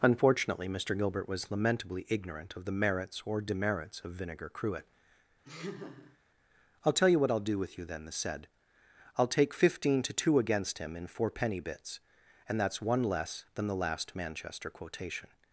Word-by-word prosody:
Unfortunately 125 -7 +5
Mister 95 +1 -1
Gilbert 100 -1 -1
was 95 0 -4
lamentably 105 -3 0
ignorant 90 -4 -4
of 90 - -11
the 100 - -3
merits 95 -2 0
or 105 0 -1
demerits 105 -4 -2
of 85 - -10
Vinegar 90 -3 -8
Cruet. - - -4 2.0
"I'll 150 - +6
tell 185 +5 +7
you 175 - +8
what 135 -4 +4
I'll 110 - +3
do 105 0 -1
with 95 -1 -5
you, - - -6
then," 80 -2 -9
the 80 - -13
said; - - -3 0.7
"I'll 125 0 +5
take 145 +2 +4
fifteen 140 -6 +4
to - - -2
two 160 -6 +5
against 105 -4 +2
him 80 +1 -7
in 85 +1 -9
fourpenny 110 -3 -1
bits, - - -8 0.5
and 110 +1 0
that's 100 -1 +1
one 120 +4 +2
less 95 -8 -1
than 105 - -1
the 100 -2 -1
last 80 -4 -2
Manchester 85 -4 -6
quotation." - - -8
100 Hz, 170 wpm, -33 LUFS, 90-115 Hz, 2.0 s, you